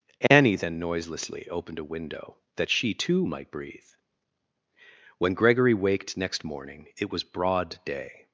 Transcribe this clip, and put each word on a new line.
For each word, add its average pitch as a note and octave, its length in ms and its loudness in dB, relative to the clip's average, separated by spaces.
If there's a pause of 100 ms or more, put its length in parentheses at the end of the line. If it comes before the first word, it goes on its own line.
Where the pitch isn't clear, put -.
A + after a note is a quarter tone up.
(280)
Annie C#3 260 8
then E2+ 240 -4
noiselessly E2+ 680 -6
opened E2+ 300 -8
a D#2+ 40 -8
window, D#2+ 540 -10 (180)
that E2+ 140 -2
she A2 240 0
too F3 320 0
might C#2+ 300 -6
breathe. C#2+ 340 -12 (1300)
When F2+ 160 2
Gregory A#2+ 400 6
waked G2 420 0
next F#2 280 -4
morning, D2 440 -12 (100)
it G2+ 140 -4
was F2 120 -4
broad F2+ 640 -2
day. C2+ 360 -8 (140)